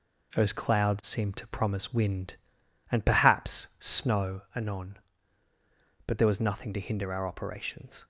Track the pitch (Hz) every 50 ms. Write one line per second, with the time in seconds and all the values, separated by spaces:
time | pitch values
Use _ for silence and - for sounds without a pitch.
0 | _ _ _ _ _ _ - - 110 101 - - - - 113 104 104 104 104 101
1 | - - - - 107 101 98 - - - - - 113 101 98 98 - - - 117
2 | 110 101 98 95 92 - - - _ _ _ _ _ _ _ _ _ _ 123 113
3 | - - 107 - 127 135 107 - - - - - - - - _ - - - -
4 | - 127 110 101 98 92 95 95 - _ _ 123 110 107 101 95 92 95 101 -
5 | _ _ _ _ _ _ _ _ _ _ _ _ _ _ _ _ _ _ _ _
6 | _ - 117 - 117 107 101 95 110 107 95 - - 107 95 104 95 - 110 101
7 | 98 92 92 95 95 92 92 - 98 95 95 104 - - - - - - - -
8 | -